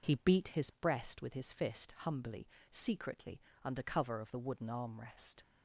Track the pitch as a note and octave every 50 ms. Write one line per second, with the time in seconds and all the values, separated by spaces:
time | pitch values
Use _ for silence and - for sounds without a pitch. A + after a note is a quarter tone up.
0 | - - D3 - _ F#3 F#3 F#3+ - - - E3 C#3 - - _ - E3+ C#3+ A#2+
1 | - - - - B2 A#2+ - C3+ B2+ - - - E3 A2 G#2 - - - - -
2 | - E3 D3+ C3 A#2+ A#2 G#2+ G#2 - - - - - _ - - - - G#3+ -
3 | - - - - - F#2+ F2+ - - - - - - C3 C3 C3 B2 - - E3+
4 | C3 B2+ A#2 A2 A2 - - B2 A#2+ C3 B2+ - A#2 A2+ A#2 A#2+ B2 A#2 A2+ A2
5 | A#2 A#2 - - - - - - - _ _ _